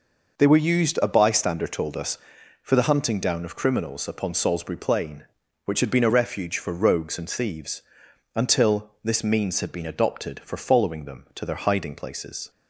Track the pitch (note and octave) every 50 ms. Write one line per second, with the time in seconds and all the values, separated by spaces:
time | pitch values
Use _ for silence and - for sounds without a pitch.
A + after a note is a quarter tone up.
0 | _ _ _ _ _ _ _ - D3 C#3+ D3+ D#3 D3+ E3 E3+ F3 E3+ C3+ - -
1 | - G#2 - A2+ G#2 A2+ A2 - - F#2+ E2 D#2+ E2 D#2+ - - D#2+ D2+ C#2+ C#2+
2 | D2+ - - - - - - - - - _ _ _ - - B2 A#2+ D3+ D3 D3
3 | C#3 - A2 G2 E2+ F#2 E2+ E2+ E2+ E2+ - - - C3+ C3 G#2+ E2+ C#2+ C2+ C#2+
4 | - - - - - F2+ E2+ - - F#2+ F2 E2+ - - F2+ E2 - - A#2+ G#2+
5 | E2+ D2+ D2 C#2+ - _ _ _ _ _ _ _ _ - G2+ - B2+ A2 A2+ B2+
6 | B2 A2+ A2+ B2 A#2 - - G2+ F2+ E2 - - - - F2 F2 G#2 G#2 F#2 E2+
7 | D#2+ D#2 - - E2+ - - - B2 G#2+ E2 D#2 D2+ - - - _ _ _ _
8 | - - _ _ _ _ _ A2+ A#2 - - - A#2+ G#2+ G#2 G#2 G#2 - _ _
9 | - A2+ A2 - - G#2+ A2 A2 G#2 F#2+ F2+ - G#2 E2+ - F2 E2 D#2+ D#2 -
10 | A2+ - - - - - C#2 - - - - F2 - - C3 B2 G#2+ E2+ D#2+ D#2
11 | D2 C#2 C2+ - - _ _ - - D#2+ D#2 - - G2+ G2+ G2 - D#2 C#2+ -
12 | - C2 - - - - - - - - _ _ _